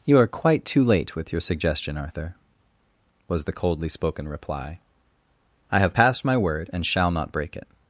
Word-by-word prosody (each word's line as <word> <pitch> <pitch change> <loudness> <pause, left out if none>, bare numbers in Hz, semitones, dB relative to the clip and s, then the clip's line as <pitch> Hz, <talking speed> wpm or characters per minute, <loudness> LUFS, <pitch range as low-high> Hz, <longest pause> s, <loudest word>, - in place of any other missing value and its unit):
"You 145 -1 +6
are 120 -3 +7
quite 160 -2 +1
too 140 - +4
late 115 - +2
with 80 - -8
your 85 - -2
suggestion, 80 -4 -1
Arthur," 80 +3 -9 0.9
was - - -2
the - - -5
coldly 85 -2 -2
spoken 75 -1 -4
reply. 75 +2 -9 0.9
"I - - +4
have 95 -2 +3
passed 125 +4 +5
my 130 -2 +2
word 85 -6 -1
and 90 -2 -5
shall 90 +1 +2
not 80 -3 -4
break - - -5
it." - - -13
85 Hz, 180 wpm, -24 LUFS, 80-100 Hz, 0.9 s, are